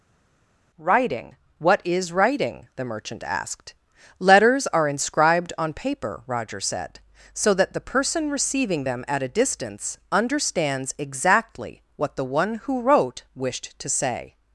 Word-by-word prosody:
"Writing, 230 Hz, +10 st, +1 dB, 0.2 s
what -, -, +3 dB
is 180 Hz, 0 st, -1 dB
writing?" 195 Hz, -, +1 dB
the 130 Hz, -, -6 dB
merchant 110 Hz, -3 st, -9 dB
asked. -, -, -6 dB, 0.4 s
"Letters 205 Hz, +9 st, +7 dB
are 160 Hz, -2 st, +2 dB
inscribed 160 Hz, +4 st, +2 dB
on 160 Hz, -2 st, -3 dB
paper," 275 Hz, +3 st, -6 dB
Roger -, -, -6 dB
said, -, -, -5 dB, 0.4 s
"so 210 Hz, -, +3 dB
that 190 Hz, -2 st, +1 dB
the 165 Hz, -, -7 dB
person 285 Hz, +4 st, 0 dB
receiving 255 Hz, -, 0 dB
them 125 Hz, -2 st, -4 dB
at 140 Hz, -1 st, -2 dB
a 130 Hz, -1 st, -6 dB
distance 125 Hz, -, -2 dB, 0.2 s
understands 175 Hz, -, 0 dB
exactly 165 Hz, -, 0 dB
what 145 Hz, -2 st, -4 dB
the 135 Hz, -, -4 dB
one 160 Hz, -, -1 dB
who 250 Hz, +2 st, -5 dB
wrote 255 Hz, -, +3 dB
wished 130 Hz, -1 st, -7 dB
to -, -, -9 dB
say." -, -, -2 dB
175 Hz, 135 wpm, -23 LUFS, -, 0.4 s, Letters